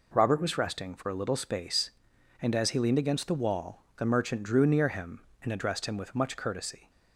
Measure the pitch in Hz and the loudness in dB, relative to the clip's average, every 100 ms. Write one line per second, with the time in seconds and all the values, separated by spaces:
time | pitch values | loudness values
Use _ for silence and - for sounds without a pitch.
0 | _ 117 113 147 165 - 107 - 95 87 | _ 4 4 4 0 -2 -4 -4 -10 -8
1 | 101 95 101 135 - 101 87 - - _ | -6 -4 -2 -2 -2 -6 -2 -4 -4 _
2 | _ _ _ _ 123 113 113 139 117 135 | _ _ _ _ -2 0 0 2 2 2
3 | 143 143 - 160 113 95 85 - _ - | 2 -2 -2 0 0 0 -4 -16 _ -4
4 | 117 120 117 113 104 123 143 147 147 101 | 2 2 2 -4 2 4 6 4 2 -2
5 | 87 90 - _ 113 104 104 95 - 104 | -8 -14 -20 _ -6 -2 -2 -4 -4 -6
6 | 95 120 131 - 117 90 - - _ _ | -6 -4 -4 -4 -6 -6 -10 -12 _ _
7 | _ | _